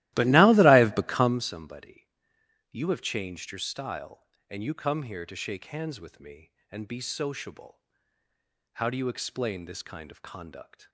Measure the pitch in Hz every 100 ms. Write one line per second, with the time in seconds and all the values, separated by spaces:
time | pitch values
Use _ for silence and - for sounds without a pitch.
0 | _ - 123 143 208 214 160 131 113 101
1 | - - 123 123 - 87 78 73 - -
2 | _ _ _ _ _ _ _ 113 170 175
3 | - 113 92 87 - 95 - - 135 82
4 | 71 - _ _ _ 101 113 156 143 151
5 | 131 92 85 92 - 98 - 147 160 120
6 | 82 _ 73 73 80 _ _ 104 104 120
7 | 123 - 143 139 - - - _ _ _
8 | _ _ _ _ _ _ _ - 117 127
9 | 127 120 - - 120 95 87 95 - 85
10 | 76 - - 95 85 69 - _ _